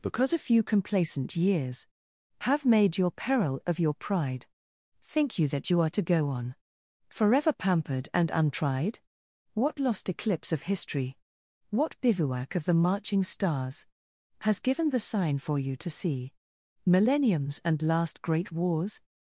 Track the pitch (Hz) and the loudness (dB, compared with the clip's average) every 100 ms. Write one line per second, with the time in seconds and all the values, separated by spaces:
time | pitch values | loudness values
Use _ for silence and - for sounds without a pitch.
0 | 196 - 269 339 - 233 220 208 - 202 | -4 0 0 0 2 2 4 0 2 0
1 | 170 - 131 165 185 180 127 123 - _ | 0 -2 -4 0 2 0 -2 -6 -10 _
2 | _ _ _ _ 226 294 269 220 202 170 | _ _ _ _ -2 2 4 4 4 2
3 | 180 - - 269 156 135 - 170 160 147 | 0 -2 -2 0 2 -2 -2 0 0 -2
4 | - 190 139 127 - _ _ _ _ _ | -2 -2 0 -4 -10 _ _ _ _ _
5 | _ 311 294 - 147 143 - 175 160 - | _ -2 -2 0 0 0 0 2 2 0
6 | 170 165 147 127 120 - _ _ _ _ | 0 0 0 -2 -6 -10 _ _ _ _
7 | _ - 208 254 320 - 190 170 - 131 | _ 0 2 4 2 0 0 0 0 -4
8 | 131 - 165 165 156 - 143 131 170 - | -2 0 0 2 0 0 -2 0 -2 -6
9 | _ _ _ _ _ - 277 - 269 214 | _ _ _ _ _ -2 -2 0 -2 -2
10 | - - 214 175 - 156 - 196 - 143 | -4 -4 -2 -2 -2 -4 -2 -4 -2 -4
11 | 131 - _ _ _ _ _ 214 311 - | -4 -8 _ _ _ _ _ -2 -2 0
12 | 254 185 143 127 127 175 156 170 175 202 | 0 2 0 -2 -4 -4 2 2 2 0
13 | - 196 185 - 180 143 131 143 - _ | 0 0 0 0 -2 0 -4 -6 -12 _
14 | _ _ _ _ 214 208 254 262 320 254 | _ _ _ _ -2 0 0 0 0 0
15 | - 208 170 139 - 147 135 131 175 - | 0 0 0 0 0 -2 -2 -4 -4 -2
16 | 175 131 127 _ _ _ _ _ - 180 | -2 -2 -6 _ _ _ _ _ 2 4
17 | 220 285 269 165 139 - 170 156 156 165 | 4 4 2 2 -2 -4 -2 0 2 2
18 | 165 - - 160 185 160 180 160 190 - | 0 -4 -2 -2 -2 -2 0 0 -2 -8
19 | _ _ | _ _